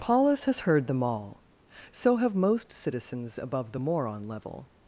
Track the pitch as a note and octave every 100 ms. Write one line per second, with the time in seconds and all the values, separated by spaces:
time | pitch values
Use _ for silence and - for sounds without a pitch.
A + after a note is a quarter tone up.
0 | - B3 C#4 C#4+ - B3+ - D3+ B2+ C3
1 | B2 A2 G2+ - _ _ _ - - -
2 | B3 A#3+ B3 G3 F#3 A3+ - - D#3+ B2
3 | - B2 A#2+ - C3 C3+ A2+ B2+ C#3 E3+
4 | A#2+ G#2 G#2 G#2+ - - C#3 _